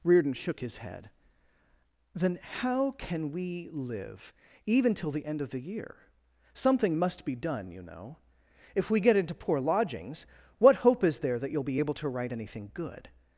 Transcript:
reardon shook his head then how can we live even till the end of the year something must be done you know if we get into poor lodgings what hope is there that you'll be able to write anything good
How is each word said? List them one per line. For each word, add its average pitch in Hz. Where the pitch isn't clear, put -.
reardon 165
shook -
his 120
head 95
then 180
how 262
can 160
we 175
live 110
even 233
till 160
the 147
end 151
of 135
the 131
year 175
something 226
must 175
be 135
done 120
you 92
know 87
if 190
we 220
get 214
into 175
poor 156
lodgings 147
what 262
hope 247
is 160
there 123
that 135
you'll 147
be 135
able 147
to 151
write 123
anything 107
good -